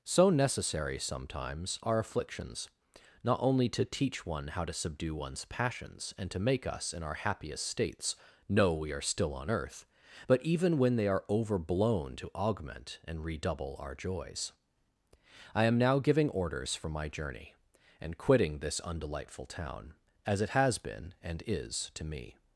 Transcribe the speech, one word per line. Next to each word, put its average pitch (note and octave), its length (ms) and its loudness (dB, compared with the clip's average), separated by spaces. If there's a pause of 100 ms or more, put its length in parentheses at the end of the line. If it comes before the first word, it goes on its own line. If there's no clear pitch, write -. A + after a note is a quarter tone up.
So F#3 260 8
necessary F2+ 680 2
sometimes C2+ 840 -6
are A2+ 160 2
afflictions, - 680 -4 (540)
not A#2+ 180 4
only B2+ 280 4
to C3 160 2
teach - 400 -2
one D2 240 -4
how F2 160 -2
to F2+ 80 -6
subdue D#2+ 400 -4
one's C#2 320 -6
passions, - 720 -6
and F#2+ 140 -6
to F#2 80 -4
make B2+ 260 0
us, C2 280 -4
in E2+ 100 -6
our D2+ 100 -4
happiest - 540 -4
states, - 480 -2 (340)
know G2 240 6
we D#2 180 -2
are C#2+ 100 -4
still D2+ 320 0
on C2+ 180 -4
earth, F2 360 -4 (420)
but C3 180 6
even E3 320 4
when B2 200 6
they G#2 100 4
are G2 220 2
overblown F#2+ 880 2
to - 180 -10
augment F#2 720 -4
and D#2+ 200 -6
redouble D2+ 540 -4
our C#2+ 160 -8
joys! - 580 -8 (1040)
I A2 100 4
am A#2 140 4
now C3 200 6
giving D3 300 4
orders D#2+ 460 -2
for - 140 -8
my D2+ 200 -4
journey, C#2+ 460 -8 (440)
and E2 200 -8
quitting F#2 400 4
this D2 220 -4
undelightful D2+ 680 -6
town, B1 480 -8 (320)
as G#2 140 2
it G#2+ 100 0
has C3+ 260 4
been, A#1 460 -10
and E2 240 -4
is, C#2 480 -4
to D#2+ 100 -6
me. C#2 320 -8 (180)